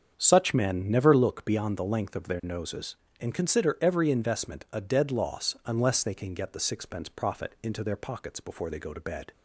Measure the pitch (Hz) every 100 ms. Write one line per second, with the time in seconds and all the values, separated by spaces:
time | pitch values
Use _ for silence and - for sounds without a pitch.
0 | _ _ - 185 - 127 98 92 95 117
1 | 147 139 123 - - 107 104 98 95 113
2 | 98 92 82 90 90 87 82 - - -
3 | _ _ 117 - 175 233 208 - 175 175
4 | 156 127 113 110 - 76 - 110 98 131
5 | 147 120 82 - - - - 117 127 123
6 | 110 95 98 90 95 - - 117 - 90
7 | 82 - 104 - - _ 113 107 104 101
8 | - 120 - - - - 85 78 78 76
9 | 87 73 62 _